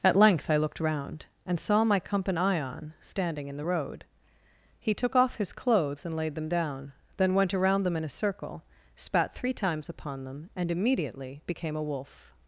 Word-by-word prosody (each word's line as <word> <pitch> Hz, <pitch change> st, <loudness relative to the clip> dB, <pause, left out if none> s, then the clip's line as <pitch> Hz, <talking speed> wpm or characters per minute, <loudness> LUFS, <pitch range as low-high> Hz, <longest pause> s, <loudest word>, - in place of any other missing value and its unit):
At 185 Hz, -1 st, +6 dB
length 200 Hz, -6 st, +7 dB
I 155 Hz, -, +5 dB
looked 155 Hz, 0 st, -1 dB
round, 155 Hz, -1 st, -3 dB, 0.2 s
and 175 Hz, -2 st, 0 dB
saw 210 Hz, +4 st, +4 dB
my 210 Hz, -3 st, +4 dB
compan 190 Hz, -1 st, -1 dB
ion 160 Hz, -4 st, -1 dB
standing 165 Hz, -7 st, -3 dB
in 140 Hz, 0 st, -8 dB
the 150 Hz, +3 st, -5 dB
road. 170 Hz, -5 st, -2 dB, 0.7 s
He 215 Hz, -, +1 dB
took 245 Hz, +4 st, -2 dB
off 250 Hz, 0 st, +5 dB
his 205 Hz, -5 st, 0 dB
clothes 155 Hz, -, +1 dB
and 165 Hz, -1 st, -4 dB
laid 160 Hz, -2 st, -2 dB
them 155 Hz, -1 st, -4 dB
down; 145 Hz, -5 st, -2 dB, 0.2 s
then 190 Hz, -1 st, +3 dB
went 195 Hz, -2 st, +3 dB
around 190 Hz, +1 st, +3 dB
them 180 Hz, -3 st, 0 dB
in 160 Hz, -, -2 dB
a 150 Hz, -, -3 dB
circle, 205 Hz, -2 st, -3 dB, 0.3 s
spat -, -, +1 dB
three 255 Hz, +1 st, -1 dB
times 170 Hz, -9 st, -2 dB
upon 140 Hz, -5 st, -8 dB
them, 140 Hz, +7 st, -11 dB
and 175 Hz, -2 st, -2 dB
immediately 160 Hz, -, -1 dB
became 165 Hz, -3 st, -4 dB
a 155 Hz, -, -2 dB
wolf.' 140 Hz, -3 st, -7 dB
170 Hz, 190 wpm, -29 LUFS, 150-195 Hz, 0.7 s, length